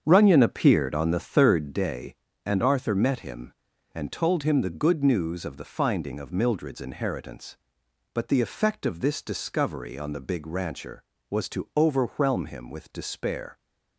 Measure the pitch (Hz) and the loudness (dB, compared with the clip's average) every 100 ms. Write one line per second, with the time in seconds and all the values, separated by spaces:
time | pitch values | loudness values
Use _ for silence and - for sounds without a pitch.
0 | - 185 208 165 117 - 151 92 65 73 | 6 8 8 8 6 6 6 6 2 0
1 | 82 87 - - 135 85 73 85 90 62 | 0 0 0 4 6 4 0 -4 -4 -4
2 | - _ _ _ 104 101 123 139 - 98 | -10 _ _ _ -4 0 2 0 0 0
3 | 123 131 73 60 62 _ _ _ _ 82 | 0 -2 -8 -12 -14 _ _ _ _ -8
4 | 73 - 170 180 143 147 92 80 156 170 | -8 -2 0 0 0 0 0 0 0 2
5 | 139 113 82 85 82 67 76 - 135 95 | 2 2 0 -4 -8 -10 -12 -2 0 0
6 | 71 69 67 90 123 104 71 64 65 - | -4 -8 -6 0 0 -2 -6 -10 -10 -6
7 | 110 71 64 60 - - _ _ _ _ | -6 -6 -10 -16 -18 -20 _ _ _ _
8 | _ - - 135 113 - 214 - 123 85 | _ -6 0 0 0 0 -2 0 -6 -2
9 | 131 147 - 98 - 156 135 76 62 65 | -4 -4 -8 -8 -6 -4 -2 -4 -10 -8
10 | 76 73 67 87 80 90 90 76 65 55 | -6 -6 -4 -6 -4 -4 -4 -6 -12 -16
11 | _ _ _ 104 - 98 - - 160 135 | _ _ _ -6 -4 -8 -4 0 2 2
12 | 120 - 139 113 73 65 60 76 - 82 | -2 0 0 0 -4 -10 -12 -12 -12 -12
13 | - - 110 78 50 - _ _ _ | -10 -6 -6 -6 -10 -16 _ _ _